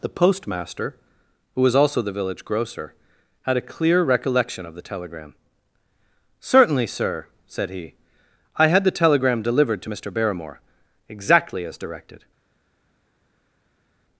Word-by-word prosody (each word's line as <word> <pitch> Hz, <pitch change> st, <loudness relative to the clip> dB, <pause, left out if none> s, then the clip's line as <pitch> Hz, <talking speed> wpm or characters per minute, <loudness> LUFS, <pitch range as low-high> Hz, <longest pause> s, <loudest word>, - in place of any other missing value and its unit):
The -, -, -4 dB
postmaster, 175 Hz, -, -1 dB, 0.6 s
who 130 Hz, -, -2 dB
was 130 Hz, -1 st, +4 dB
also 145 Hz, 0 st, +4 dB
the 100 Hz, -3 st, -5 dB
village 95 Hz, -2 st, -5 dB
grocer, 110 Hz, +2 st, -5 dB, 0.5 s
had 130 Hz, -, 0 dB
a 125 Hz, -, 0 dB
clear 170 Hz, +6 st, +1 dB
recollection 125 Hz, -, 0 dB
of 85 Hz, -, -14 dB
the 85 Hz, -, -13 dB
telegram. 85 Hz, -6 st, -11 dB, 1.0 s
"Certainly, 155 Hz, -, +5 dB
sir," -, -, -4 dB, 0.2 s
said -, -, -5 dB
he, 90 Hz, -4 st, -11 dB, 0.6 s
"I 160 Hz, 0 st, +6 dB
had 190 Hz, +4 st, +4 dB
the 190 Hz, -, +5 dB
telegram 130 Hz, -8 st, +3 dB
delivered 120 Hz, -3 st, +1 dB
to -, -, -10 dB
Mister 105 Hz, -, -7 dB
Barrymore 95 Hz, -10 st, -3 dB, 0.5 s
exactly 100 Hz, -3 st, +2 dB
as 80 Hz, -, -10 dB
directed." -, -, -12 dB
120 Hz, 125 wpm, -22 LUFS, 95-145 Hz, 1.0 s, I